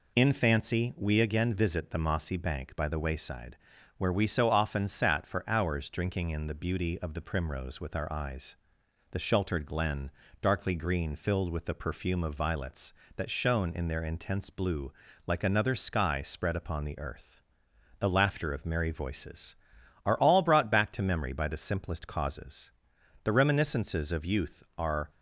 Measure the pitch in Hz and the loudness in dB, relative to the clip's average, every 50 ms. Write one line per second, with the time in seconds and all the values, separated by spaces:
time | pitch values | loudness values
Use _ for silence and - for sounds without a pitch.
0 | _ _ _ 120 127 143 135 - - 117 113 110 - - 120 113 117 123 - - | _ _ _ 4 4 4 4 4 4 4 4 4 4 2 0 2 0 0 -4 -2
1 | 101 104 104 107 117 104 107 110 113 120 107 92 110 95 80 85 76 - - 85 | 2 4 4 4 4 4 2 2 2 2 2 2 2 2 2 0 -2 -2 -2 0
2 | 80 80 78 78 - - 95 87 82 85 73 67 67 - - - 78 76 80 78 | 2 2 0 0 0 -2 -4 -2 -2 -2 -4 -4 -6 -8 -4 -4 -2 -2 -2 0
3 | 76 80 80 78 - - 67 60 60 62 - - _ - - - - _ _ _ | 0 0 -2 -2 -4 -6 -8 -10 -10 -14 -16 -18 _ -20 -20 -20 -20 _ _ _
4 | 98 92 90 98 110 107 - - 120 113 110 104 107 - - 104 101 101 - - | 0 0 2 2 2 2 4 2 4 4 4 4 2 2 0 -2 0 0 0 0
5 | 127 101 76 76 - - - 90 - 104 110 113 98 82 73 69 65 - - - | 2 2 2 0 -2 -6 -6 -6 -2 0 0 2 2 2 0 -2 -4 -6 -4 -2
6 | 87 90 - 95 87 82 80 78 76 78 76 76 85 90 92 87 87 85 85 - | -2 -2 -2 -2 -2 -2 -2 -2 -4 -4 -4 -4 -2 -2 0 0 0 -2 -2 -4
7 | - 82 78 82 - - - 95 85 80 71 67 65 65 64 - 82 76 - 80 | -6 -6 -6 -8 -8 -4 -2 -2 -2 -2 -4 -6 -6 -8 -8 -8 -10 -6 -4 -4
8 | 76 80 78 76 73 67 65 67 - - - _ _ _ _ _ _ _ _ _ | -4 -4 -4 -6 -6 -6 -8 -8 -10 -12 -12 _ _ _ _ _ _ _ _ _
9 | _ _ - - - - 117 104 95 - 92 82 76 71 76 78 80 78 71 69 | _ _ -6 -6 0 2 2 2 2 0 -2 -4 -2 -2 -2 -2 0 0 -2 -4
10 | 69 67 - - - - - _ - 98 101 - - 95 90 82 85 87 90 87 | -6 -8 -12 -16 -20 -20 -14 _ 2 2 2 2 0 -2 -2 -2 0 0 0 0
11 | 82 78 76 - - 107 101 95 95 87 82 82 - - 80 - - 85 78 - | 0 -2 -4 -4 -2 0 0 0 0 -2 -2 -4 -4 -4 -6 -4 -4 -6 -6 -4
12 | - 90 92 90 82 78 73 73 78 80 82 76 67 65 - - - - - - | -2 -2 0 0 0 -2 -2 -2 -2 -2 -2 -2 -6 -8 -8 -8 -8 -8 -10 -14
13 | - - - - 92 - - - - 127 123 110 92 85 80 85 85 82 80 82 | -20 -16 -8 -8 -6 -4 -4 -2 0 0 2 2 0 -2 -2 -2 -2 -2 -2 -2
14 | 82 80 82 82 - - 95 95 - - _ - 95 92 82 71 69 65 - - | -2 -4 -6 -6 -4 -4 -4 -4 -4 -6 _ -4 -2 -2 -2 -2 -4 -8 -12 -18
15 | - - - _ _ - 87 85 - 95 98 107 107 131 127 - - - - 113 | -20 -20 -20 _ _ -4 -2 0 2 2 2 2 2 2 0 0 -2 -2 0 0
16 | 98 82 71 69 73 - - - - 87 82 85 - - 80 73 73 73 71 - | 0 2 0 -2 -2 -4 -4 -2 -2 -2 -2 -2 -4 -2 -4 -2 -2 -4 -6 -6
17 | 76 65 - - - - - - _ _ _ _ _ _ _ _ _ _ - _ | -8 -10 -10 -12 -18 -20 -20 -20 _ _ _ _ _ _ _ _ _ _ -6 _
18 | 104 98 90 95 98 101 - - - 78 69 69 - 82 82 82 82 82 80 - | 0 2 4 4 4 2 0 -2 -4 -4 -4 -4 -4 -2 0 0 0 0 -2 -4
19 | 76 65 - - - - - - - - - _ _ _ - - - - _ _ | -6 -6 -4 -6 -8 -8 -10 -12 -12 -12 -14 _ _ _ -20 -20 -20 -20 _ _
20 | _ 98 113 - 131 147 175 190 170 170 156 151 123 107 113 107 104 - - - | _ 0 2 4 6 6 6 6 6 6 6 6 6 4 4 2 2 2 -2 -2
21 | 101 95 90 82 71 64 67 71 76 76 78 - - - 101 95 - - 82 - | 0 2 2 0 0 -4 -2 -2 -2 -2 -2 -4 -2 -2 -2 -4 -2 -6 -6 -6
22 | - - - 85 71 71 - - - 69 - - - - _ _ _ _ _ _ | -6 -6 -4 -2 -2 -2 -4 -6 -10 -12 -10 -10 -12 -12 _ _ _ _ _ _
23 | _ _ _ - _ 110 104 123 139 147 143 139 151 - - 123 101 - - 82 | _ _ _ -4 _ 2 4 6 6 6 4 4 2 2 2 0 0 0 -2 -2
24 | 76 73 85 78 76 87 104 104 82 - - - - _ _ - 82 80 76 76 | 0 0 -2 -2 0 0 0 0 0 -2 -6 -20 -20 _ _ -4 -2 0 0 -2
25 | 73 - _ _ | -4 -6 _ _